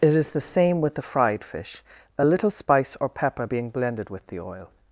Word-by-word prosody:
It 155 -1 +5
is 155 -2 +3
the 150 -1 -3
same 175 +4 +4
with 150 -2 -2
the - - -7
fried 120 -6 0
fish, - - -12 0.3
a 140 - +2
little 185 +8 +3
spice 140 -8 +1
or 135 - -2
pepper 135 -4 -4
being 120 -1 -6
blended 120 -4 -5
with 95 -1 -14
the 95 - -12
oil. 95 +2 -14
135 Hz, 220 wpm, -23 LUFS, 115-150 Hz, 0.3 s, It